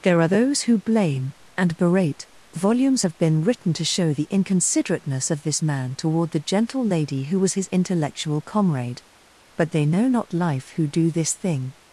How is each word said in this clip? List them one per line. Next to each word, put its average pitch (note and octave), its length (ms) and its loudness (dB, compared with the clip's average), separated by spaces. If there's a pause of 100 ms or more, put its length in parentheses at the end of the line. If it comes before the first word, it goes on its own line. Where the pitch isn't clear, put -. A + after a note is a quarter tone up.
There F3 160 4
are E3 80 4
those A3 400 2
who A#3 140 4
blame D#3+ 560 0 (240)
and F3+ 180 0
berate; F3 520 0 (260)
volumes B3 520 2
have F3 140 -2
been D#3 260 2
written G3 320 0
to E3 100 -4
show E3 280 0
the D3+ 160 -2
inconsiderateness F3+ 1000 -2
of D#3 140 -2
this D3+ 180 -2
man C3+ 320 -2
toward D#3+ 380 -2
the D#3+ 80 -2
gentle A3+ 440 -2
lady D3 400 -2
who E3+ 140 -2
was F#3 160 0
his F#3+ 140 -4
intellectual D#3+ 720 -2
comrade. C#3 600 -2 (540)
But D#3+ 140 0
they D3+ 160 2
know F#3 220 2
not B3 240 0
life E3 380 -2
who D#3+ 180 -2
do E3 240 0
this D#3 220 -2
thing. C3+ 400 -4 (180)